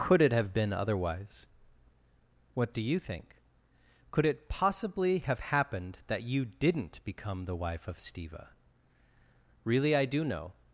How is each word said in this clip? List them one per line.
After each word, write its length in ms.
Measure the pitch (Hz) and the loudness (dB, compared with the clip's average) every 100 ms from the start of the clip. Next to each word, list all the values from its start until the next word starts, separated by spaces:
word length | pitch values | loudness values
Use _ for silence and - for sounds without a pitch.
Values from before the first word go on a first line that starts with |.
Could 220 | - 180 | 6 6
it 80 | 147 | 6
have 200 | 117 101 | 4 2
been 220 | 110 107 | 0 0
otherwise? 720 | 95 101 101 87 82 101 - - - - - - _ _ _ _ _ _ | 0 0 0 0 -4 -10 -14 -16 -20 -20 -20 -20 _ _ _ _ _ _
What 180 | - 120 | -4 -2
do 80 | 120 | -2
you 160 | 113 175 | -2 -2
think? 400 | - 85 - - _ _ _ _ _ _ - | -4 -10 -10 -20 _ _ _ _ _ _ -4
Could 140 | - | 2
it 240 | 151 139 _ | 2 0 _
possibly 720 | - 190 196 208 190 185 185 | 0 0 0 -6 0 2 2
have 220 | 135 123 | 0 -4
happened 580 | - 143 - 95 90 - - | 2 0 2 -4 -8 -12 -6
that 160 | 104 | -4
you 240 | 120 135 120 | 0 -2 -2
didn't 580 | - 151 170 87 - | 2 2 2 -6 -10
become 400 | - - 107 92 | -10 -8 -6 -6
the 100 | 92 | -4
wife 320 | 87 85 82 - | -4 -4 -4 -8
of 120 | 87 | -10
Stiva?" 500 | - - 82 80 - _ _ _ _ _ _ _ - _ _ _ | -10 -10 -10 -12 -18 _ _ _ _ _ _ _ -20 _ _ _
"Really, 320 | 113 123 147 | 0 2 4
I 120 | 147 135 | 4 2
do 180 | 143 | 0
know. 300 | 156 85 78 - - | 0 -2 -6 -14 -20